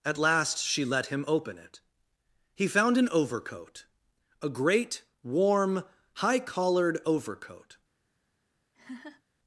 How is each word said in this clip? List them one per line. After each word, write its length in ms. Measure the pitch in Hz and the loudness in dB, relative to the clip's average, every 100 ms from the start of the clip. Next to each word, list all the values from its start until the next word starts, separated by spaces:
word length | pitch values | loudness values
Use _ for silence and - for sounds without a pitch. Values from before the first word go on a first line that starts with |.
At 140 | 147 147 | -4 0
last 400 | 156 160 151 - | 2 2 0 -4
she 280 | - - | -4 -2
let 220 | 131 131 127 | 0 0 0
him 180 | 139 143 | -4 0
open 320 | 156 147 87 | -2 -2 -14
it. 220 | 85 - _ _ _ _ _ _ _ | -18 -20 _ _ _ _ _ _ _
He 120 | - 190 | -4 2
found 300 | 196 233 247 | 4 4 4
an 120 | 247 | 4
overcoat, 760 | 165 135 117 - 90 82 - - _ _ _ _ _ | 2 0 -4 -8 -14 -16 -20 -20 _ _ _ _ _
a 80 | 151 | -8
great, 540 | 123 147 208 233 - _ _ | -2 2 2 0 -10 _ _
warm, 600 | 120 143 196 202 190 190 - _ _ | -4 0 2 4 2 -2 -6 _ _
high 240 | - 202 254 | -2 0 0
collared 600 | 254 - 180 180 175 160 | -2 -2 2 2 2 0
overcoat. 760 | 160 156 113 95 - 85 _ - _ _ _ _ _ _ _ _ _ _ - 254 302 294 _ _ | -2 -2 -4 -14 -14 -20 _ -20 _ _ _ _ _ _ _ _ _ _ -18 -16 -16 -20 _ _